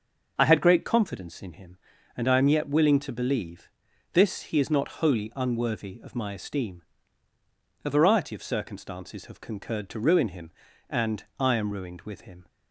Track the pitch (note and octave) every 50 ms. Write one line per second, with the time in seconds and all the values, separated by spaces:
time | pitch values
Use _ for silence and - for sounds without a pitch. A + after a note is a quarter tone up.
0 | _ _ _ _ _ _ _ - C3+ A#2 D#3+ D3+ - F3 F3+ F3 - - - A#3
1 | G#3 - C#3 - F2+ E2+ - - G2 F#2 D#2+ - F#2+ E2+ F2+ _ _ _ _ _
2 | _ _ _ - A#2+ C3 C3 C3 C3+ C#3+ D3+ D#3 - C#3 C#3 D#3 D#3 D3 C#3+ C#3
3 | - - A#2+ A#2+ B2 B2+ C#3 A#2+ F2+ E2 E2+ - - _ _ _ _ _ _ _
4 | _ _ - E3+ G3+ G3 - - - - - D3 C3+ C3+ D3+ C#3+ - - - -
5 | - D#3 B2+ A2 G#2 A2 - C#3 B2+ B2+ A#2+ A#2 A#2+ A#2 A2 - - G2 F#2+ -
6 | - A#2 - A#2+ G#2+ G2+ G2+ F#2+ - - - D3 B2 G2 F2+ E2+ _ _ _ _
7 | _ _ _ _ _ _ _ _ _ _ _ _ _ _ _ _ _ D3 C#3 D3
8 | D#3 F#3 A3+ G3+ C#3+ - A2 G2+ - - B2 G#2+ G#2 - G#2 F#2+ - - F#2 F#2
9 | F2+ - - G2 - - G#2+ _ - - A2 G2 - - A2+ G#2+ G#2 - - A2
10 | G#2+ D3 F3+ F3 C3 G2 E2 F#2 E2 E2 _ _ - _ _ _ _ _ D#3 B2
11 | A2+ A2 G#2+ G2+ - _ _ - C3+ C3 B2 A2+ G#2 G2+ G2+ G2 F#2 F2+ F2+ F2
12 | - G#2+ G2+ - - - F2+ F2+ F2+ _ _ _ _ _